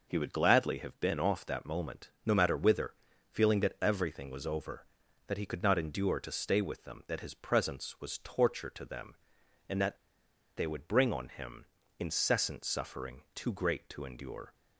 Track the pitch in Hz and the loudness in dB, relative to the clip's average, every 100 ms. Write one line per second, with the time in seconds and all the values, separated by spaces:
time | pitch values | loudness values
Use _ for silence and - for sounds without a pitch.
0 | _ 85 71 - 85 78 73 67 71 - | _ -2 -2 2 6 6 4 -6 -8 -2
1 | 90 78 90 90 - 65 73 82 76 - | -2 2 0 0 -4 -6 -2 -4 -4 -8
2 | - _ - 104 87 76 98 107 64 _ | -16 _ 2 4 4 6 4 4 0 _
3 | _ _ _ - 107 104 98 - 95 101 | _ _ _ 2 4 6 2 2 0 2
4 | 87 73 69 67 76 78 73 60 - _ | -2 -4 -8 -6 -2 -4 -4 -12 -14 _
5 | _ _ - 101 101 90 101 90 80 73 | _ _ -6 -4 -4 0 2 4 2 0
6 | 98 73 - - - 104 87 69 69 57 | 0 0 -2 -8 0 2 2 -6 -10 -14
7 | - 82 80 - - 117 92 67 - - | -6 -6 -6 -12 2 2 2 -6 -10 -10
8 | 71 - - - 120 - 67 - - 60 | -10 -10 -6 2 2 2 -10 -10 -10 -8
9 | - - _ _ _ _ - 98 98 - | -10 -18 _ _ _ _ -4 0 0 -2
10 | _ _ _ _ _ - 82 76 78 113 | _ _ _ _ _ -4 -2 -2 2 2
11 | 131 71 64 - 64 57 - _ _ _ | 4 0 -6 -10 -10 -12 -20 _ _ _
12 | 85 - - 120 - 76 - - 65 - | -4 -2 2 2 0 -4 -6 -6 -6 -8
13 | 64 65 _ - - 98 90 76 _ - | -10 -10 _ -6 -6 0 0 0 _ -8
14 | 67 62 65 55 50 _ _ | -8 -8 -8 -8 -12 _ _